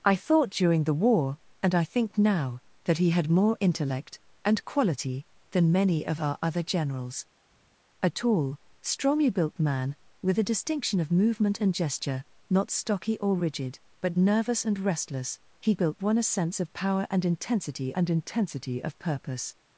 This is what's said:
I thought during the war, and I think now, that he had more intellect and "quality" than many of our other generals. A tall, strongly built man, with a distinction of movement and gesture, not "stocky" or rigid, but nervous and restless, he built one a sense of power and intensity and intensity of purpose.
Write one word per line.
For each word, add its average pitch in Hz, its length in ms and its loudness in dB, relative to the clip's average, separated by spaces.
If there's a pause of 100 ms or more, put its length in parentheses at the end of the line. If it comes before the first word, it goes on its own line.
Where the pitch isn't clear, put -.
I 196 120 4
thought 302 340 2
during 170 360 2
the 151 100 0
war, 156 420 0 (240)
and 180 140 2
I 170 80 2
think 226 340 -2
now, 165 420 0 (260)
that 165 120 2
he 175 140 4
had 165 180 0
more 202 300 2
intellect 147 580 -2 (280)
and 214 180 2
"quality" 139 640 -2 (260)
than 170 220 4
many 185 340 2
of 160 140 -4
our 147 200 -2
other 165 220 -2
generals. 135 640 -4 (760)
A 185 80 2
tall, 156 480 0 (240)
strongly 285 500 0
built 160 280 -2
man, 139 380 0 (240)
with 185 180 0
a 208 100 0
distinction 233 520 -2
of 156 100 -2
movement 208 480 2
and 196 160 2
gesture, 139 500 -4 (240)
not 190 220 2
"stocky" - 480 -2
or 202 160 0
rigid, 147 460 -4 (200)
but 175 160 0
nervous 214 480 2
and 208 140 0
restless, 156 600 -4 (200)
he 214 140 2
built 170 300 0
one 220 160 2
a 226 40 0
sense 185 380 -2
of 165 140 -4
power 190 340 -2
and 185 160 0
intensity 170 680 -2
and 175 160 0
intensity 160 680 -2
of - 200 -6
purpose. 135 580 -6 (200)